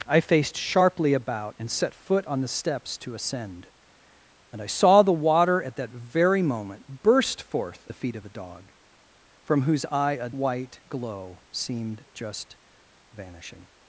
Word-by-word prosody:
I 155 +3 +6
faced 155 -4 +2
sharply 185 -6 +3
about 110 -5 -4
and 115 +1 -8
set - - -1
foot 195 0 -1
on 140 -2 -2
the 130 - -3
steps 140 0 -4
to 125 - -11
ascend. 110 -6 -7 0.8
And 105 - -12
I - - -9
saw 190 - +8
the 195 -2 +3
water 170 +3 +4
at 130 - -10
that 130 -5 -7
very 165 +11 +2
moment 130 - -5
burst 240 +4 +4
forth - - -7
the - - -11
feet 120 -4 -7
of 105 - -14
the 105 - -17
dog, 95 -2 -16 0.7
from 150 -3 +2
whose 150 0 0
eye 145 0 -1
a 120 0 -7
white 130 -2 -4
glow 100 -9 -10
seemed 115 -3 -6
just 110 -3 -10 0.6
vanishing. 90 -4 -16
130 Hz, 160 wpm, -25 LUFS, 110-160 Hz, 0.8 s, saw